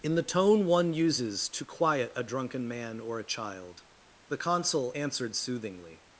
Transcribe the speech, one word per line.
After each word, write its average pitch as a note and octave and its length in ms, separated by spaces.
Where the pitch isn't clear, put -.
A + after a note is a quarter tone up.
In D#3 120
the E3 80
tone G3 420
one F3 280
uses C#3+ 560
to - 140
quiet C#3+ 520
a B2 80
drunken B2 440
man A#2 320
or A2+ 200
a G#2+ 40
child, F#2+ 600
the C#3+ 80
consul E3 580
answered C3+ 420
soothingly. F#2 680